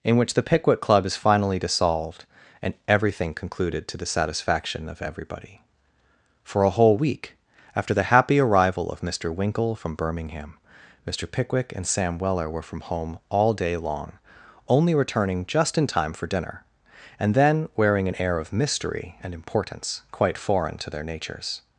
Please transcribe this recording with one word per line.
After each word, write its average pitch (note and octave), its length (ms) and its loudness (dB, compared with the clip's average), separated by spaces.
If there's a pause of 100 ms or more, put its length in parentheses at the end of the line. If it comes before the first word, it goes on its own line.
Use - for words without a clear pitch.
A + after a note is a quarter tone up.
IN A#2 140 4
WHICH A#2 160 2
THE A#2+ 100 2
PICKWICK - 380 2
CLUB G2+ 240 6
IS F#2+ 100 -2
FINALLY G2+ 440 2
DISSOLVED, E2 640 -2 (360)
AND F#2+ 120 -4 (140)
EVERYTHING G2+ 460 2
CONCLUDED E2 540 -4
TO - 100 -12
THE - 80 -8
SATISFACTION D#2+ 840 -2
OF D#2+ 120 -14
EVERYBODY E2+ 600 -12 (800)
For G2+ 200 2
a G2 60 6
whole A2 280 6
week - 380 -4 (380)
after G#2 200 -2
the G2 180 2
happy B2+ 260 6
arrival F#2 540 4
of D#2 100 -10
Mister F2 300 -4
Winkle G#2+ 440 -2
from E2 200 -8
Birmingham, D#2+ 600 -6 (500)
Mister - 200 -8
Pickwick - 480 -2
and F#2 140 -6
Sam F2 300 -2
Weller F2+ 320 -2
were D#2+ 120 -6
from D#2+ 200 -12
home E2 360 -6 (120)
all G#2+ 240 4
day F2 240 -2
long, D#2 340 -6 (560)
only D#3+ 260 4
returning G2 520 0
just - 320 0
in D3+ 100 2
time D#2+ 240 -2
for E2+ 160 -8
dinner, E2+ 380 -6 (520)
and G#2+ 160 2
then D3+ 440 4
wearing G2+ 320 4
an F2+ 120 -4
air F2+ 200 0
of D#2 120 -8
mystery F#2+ 680 -4
and F2 140 -8
importance - 720 -6
quite - 260 0
foreign E2+ 420 -2
to - 120 -12
their D2+ 140 -8
natures. - 580 -10 (180)